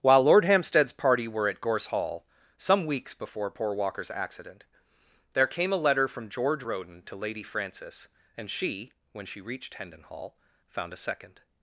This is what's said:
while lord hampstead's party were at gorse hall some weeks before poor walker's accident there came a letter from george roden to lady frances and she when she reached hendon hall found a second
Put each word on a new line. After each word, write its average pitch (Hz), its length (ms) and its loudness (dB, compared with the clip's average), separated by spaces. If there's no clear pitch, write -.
while 131 220 8
lord 170 220 8
hampstead's 170 480 4
party 123 340 2
were 110 200 -2
at 98 140 -2
gorse 113 260 0
hall 85 380 -4
some 190 300 2
weeks 143 260 -4
before 104 380 -6
poor 107 240 -2
walker's 98 340 -2
accident 92 560 -10
there 131 140 4
came 180 240 -2
a 196 60 0
letter 139 300 2
from 117 200 -10
george 135 360 -2
roden 92 420 -6
to - 140 -12
lady 107 260 -6
frances 95 640 -8
and 107 120 -10
she 120 440 -6
when 104 140 -12
she 98 160 -14
reached 120 320 -12
hendon 82 300 -14
hall - 340 -14
found 87 240 -8
a 90 40 -14
second - 440 -10